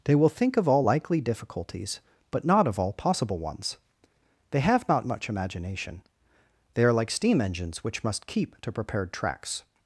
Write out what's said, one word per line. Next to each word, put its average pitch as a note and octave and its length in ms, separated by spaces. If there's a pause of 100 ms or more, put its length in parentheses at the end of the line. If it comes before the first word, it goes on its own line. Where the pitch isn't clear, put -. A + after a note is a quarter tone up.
They C#3+ 100
will D3+ 140
think B3+ 280
of F#3+ 100
all C3+ 160
likely D3 400
difficulties, G#2 760 (320)
but - 140
not F#3 220
of G2+ 120
all F#2+ 140
possible A#2 440
ones. - 400 (760)
They C#3 100
have A#3 260
not B2+ 180
much - 240
imagination. F#2+ 720 (720)
They A#2 100
are A#2+ 100
like A2+ 180
steam G#3 300
engines F2 420
which - 200
must G#2+ 240
keep - 340
to A#2 120
prepared G2+ 400
tracks. - 500 (240)